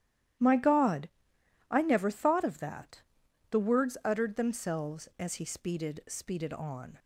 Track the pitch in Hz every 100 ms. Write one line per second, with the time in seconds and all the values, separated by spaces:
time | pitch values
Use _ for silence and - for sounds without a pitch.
0 | _ _ _ _ 247 262 294 294 254 156
1 | 143 _ _ _ _ _ _ 247 320 226
2 | 196 - 302 339 320 151 147 - - -
3 | _ _ _ _ _ 220 202 240 262 -
4 | 220 214 226 208 233 226 190 160 151 156
5 | - - 175 - 165 - 175 170 156 151
6 | - - - 175 156 - 156 131 127 160